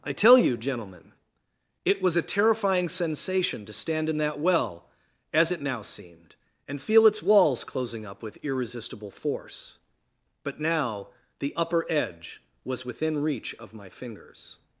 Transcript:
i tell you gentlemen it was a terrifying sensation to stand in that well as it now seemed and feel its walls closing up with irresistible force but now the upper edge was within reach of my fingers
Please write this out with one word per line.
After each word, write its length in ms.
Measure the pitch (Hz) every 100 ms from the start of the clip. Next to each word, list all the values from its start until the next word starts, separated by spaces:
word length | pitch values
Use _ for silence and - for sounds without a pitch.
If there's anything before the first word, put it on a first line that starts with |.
i 100 | -
tell 240 | 139 220 254
you 200 | 170 113
gentlemen 560 | 123 120 101 90 - _ _ _ _ _ _ _
it 160 | 170 196
was 160 | 180 165
a 60 |
terrifying 680 | - 196 220 220 196 185 180
sensation 760 | - 170 151 - 185 180 117 101
to 60 |
stand 360 | 107 - 156 156
in 80 | 151
that 220 | 151 147
well 500 | 170 170 113 85 _ _ _ _ _
as 200 | 156 165
it 100 | 170
now 220 | 139 120
seemed 520 | 104 - 90 82 _ - _ _ -
and 140 | 139
feel 240 | - 220
its 160 | 220 214
walls 420 | 170 208 165 123
closing 400 | - 135 120 110
up 200 | 104 101
with 200 | 110 -
irresistible 680 | 143 131 117 120 - 107 104
force 680 | - 151 120 76 - - - _ _ _ _ _ _
but 160 | 143 -
now 500 | 156 165 123 107 98 _ _ _
the 160 | 143
upper 300 | - 165 170 -
edge 540 | 156 113 82 - - _ _
was 180 | 131 127
within 380 | 123 - 160 151
reach 320 | 151 127 - -
of 160 | 110
my 140 | 107 98
fingers 680 | - 123 101 78 - - - _ _